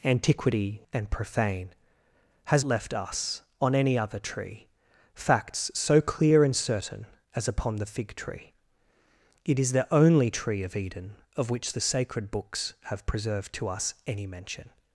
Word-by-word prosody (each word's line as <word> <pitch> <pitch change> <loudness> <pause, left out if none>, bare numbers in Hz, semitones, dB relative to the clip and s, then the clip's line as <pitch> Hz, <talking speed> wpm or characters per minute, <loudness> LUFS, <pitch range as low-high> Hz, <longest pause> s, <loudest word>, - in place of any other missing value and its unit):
Antiquity, 120 -6 +2
and 105 -6 -4
profane, 100 -5 -2 0.7
has 145 -2 +4
left 115 -4 -1
us, - - -3 0.2
on 135 0 +3
any 135 -2 +4
other 110 -2 -3
tree, - - -9 0.5
facts - - +1
so 150 +1 +6
clear 155 0 +6
and 135 -3 +3
certain 110 -6 -2 0.3
as - - -2
upon 110 -2 -2
the 105 - -4
fig 105 0 -8
tree; - - -11 0.9
it 140 -2 +2
is 130 -1 +2
the 130 0 +3
only 155 -5 +8
tree 105 -2 -3
of 90 0 -8
Eden 95 0 -7 0.2
of 135 -5 -1
which 120 0 -2
the 120 - -5
sacred 120 -4 -1
books 105 -2 -4
have - - -8
preserved 105 -2 -4
to - - -5
us - - -2
any 100 -1 -6
mention. 90 0 -11
115 Hz, 155 wpm, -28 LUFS, 105-130 Hz, 0.9 s, only